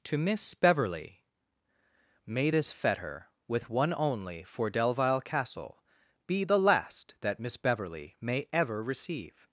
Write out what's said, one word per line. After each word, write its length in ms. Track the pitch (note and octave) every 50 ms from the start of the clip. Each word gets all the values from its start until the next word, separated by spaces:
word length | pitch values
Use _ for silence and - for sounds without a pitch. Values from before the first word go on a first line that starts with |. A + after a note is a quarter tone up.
| _
To 120 | - D#3
Miss 360 | D3 D#3 F#3 G#3+ G#3 - - -
Beverley. 680 | _ - F3 F3 D3 B2 F#2+ E2+ D#2+ - - - _ _ _ _ _ _ _ _ _ _ _ _ _ _ _ _ _ _ _ _ _ _
May 260 | G#2+ A2 B2+ C#3 D#3
this 220 | D#3 D#3+ D3 -
fetter, 560 | - - - A#2+ G2 - F#2 D#2 C#2+ C#2+ - _ _ _ _
with 220 | - A#2 A#2+ - -
one 240 | A2+ B2 C#3+ E3 E3+
only 500 | - D#3 D3 B2+ G#2+ F#2+ F#2 E2+ E2 E2
for 260 | - - - A#2 G#2+
Delvile 520 | G2+ A2+ A#2 B2 B2 C3 C3 C3 C3 C3
Castle, 640 | - - - D3 B2+ - - F2+ C#2+ - - _ _ _ _ _ _ _ _ _ _
be 160 | - F3+ G3 G3
the 160 | D#3+ G3+ G3+
last 560 | F#3+ G3+ F#3 G#2 - - - - - - - _
that 180 | - G#2 G2+ -
Miss 180 | A#2 B2 -
Beverley 580 | - - B2+ A#2+ G#2+ G2+ F2 E2 D#2 D2 - _ _
may 260 | A2+ A#2 B2 C#3 D3 _ -
ever 300 | E3 E3 A#2 A2 G#2+ A2
receive! 640 | B2 C3+ - - - E3+ B2+ F2 - _ _ - _